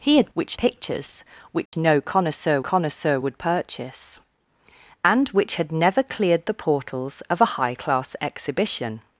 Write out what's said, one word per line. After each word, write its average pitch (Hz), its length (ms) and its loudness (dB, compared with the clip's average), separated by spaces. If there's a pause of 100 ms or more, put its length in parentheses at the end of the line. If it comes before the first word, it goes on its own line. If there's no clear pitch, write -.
He 294 160 4
had 240 160 2
which - 260 -2
pictures - 680 -2 (280)
which - 260 -4
no 160 240 4
connoisseur 160 580 0
connoisseur 151 600 0
would 131 200 -4
purchase, - 840 -6 (800)
and 233 280 4
which - 260 0
had 160 160 -2
never 175 320 2
cleared 175 420 0
the - 140 -4
portals 135 720 -2
of 175 100 -2
a - 160 4
high 127 200 -2
class 135 440 -2
exhibition. 131 800 -4 (200)